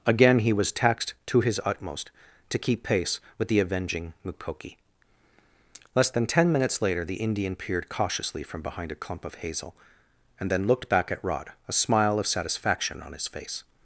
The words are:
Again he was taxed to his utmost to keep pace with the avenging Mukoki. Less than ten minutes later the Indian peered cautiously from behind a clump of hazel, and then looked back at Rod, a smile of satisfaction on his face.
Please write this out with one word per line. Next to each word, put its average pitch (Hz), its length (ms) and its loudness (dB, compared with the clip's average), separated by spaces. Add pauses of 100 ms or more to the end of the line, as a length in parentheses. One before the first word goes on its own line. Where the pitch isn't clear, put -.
Again 123 340 6
he 110 140 2
was 101 180 2
taxed - 420 0 (140)
to 123 140 4
his 117 220 -2
utmost 95 460 -6 (400)
to 120 100 -2
keep 117 240 0
pace 92 360 0 (180)
with - 100 -2
the 107 120 4
avenging 87 540 -2 (120)
Mukoki. - 520 -10 (1160)
Less 127 160 4
than 117 160 0
ten 170 260 4
minutes 131 300 0
later 87 240 0
the 90 160 -6
Indian 101 340 0
peered 90 340 -4
cautiously - 540 -4
from 80 180 -10
behind 82 300 -8
a 76 100 -10
clump - 240 -10
of 87 100 -10
hazel, 80 400 -10 (640)
and 98 100 -4
then 95 160 2
looked 123 240 2
back 92 220 2
at 95 120 -6
Rod, 80 280 -4 (160)
a - 60 -6
smile 107 440 2
of 104 100 -2
satisfaction - 760 -4
on 73 100 -14
his - 140 -10
face. - 360 -12 (220)